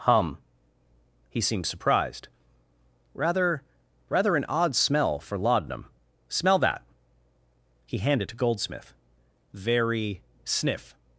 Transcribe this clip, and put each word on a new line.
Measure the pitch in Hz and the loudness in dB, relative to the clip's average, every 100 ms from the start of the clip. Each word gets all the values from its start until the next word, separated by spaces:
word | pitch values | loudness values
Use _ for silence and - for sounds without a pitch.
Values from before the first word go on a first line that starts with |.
"Hum!" | - 117 85 67 _ _ _ _ _ _ _ _ _ | 4 4 2 -6 _ _ _ _ _ _ _ _ _
He | 117 | -4
seemed | - 104 85 | -2 -4 -6
surprised. | 87 - 117 67 - - _ _ _ _ _ _ _ _ | -4 2 2 0 -8 -20 _ _ _ _ _ _ _ _
"Rather | - 160 175 180 151 _ _ _ _ _ | -4 -2 2 0 0 _ _ _ _ _
rather | 165 202 | 0 2
an | 160 | 2
odd | - 151 170 | 0 0 0
smell | 127 - 143 107 73 | 0 0 2 2 0
for | - 101 | -4 -2
laudanum. | 107 117 71 58 - _ _ _ _ | 2 2 0 -10 -10 _ _ _ _
Smell | - 180 190 | -2 2 4
that!" | 113 - - _ _ _ _ _ _ _ _ _ | 4 0 -12 _ _ _ _ _ _ _ _ _
He | _ 107 | _ -4
handed | 117 139 95 | 0 0 -2
to | - | -2
Goldsmith. | 120 110 - 62 - _ _ _ _ _ _ | -2 0 -6 -10 -16 _ _ _ _ _ _
"Very" | 101 101 120 117 113 107 95 _ _ | -6 0 2 2 0 -4 -6 _ _
sniff! | - - 151 98 - _ _ | -8 -4 -2 -4 -10 _ _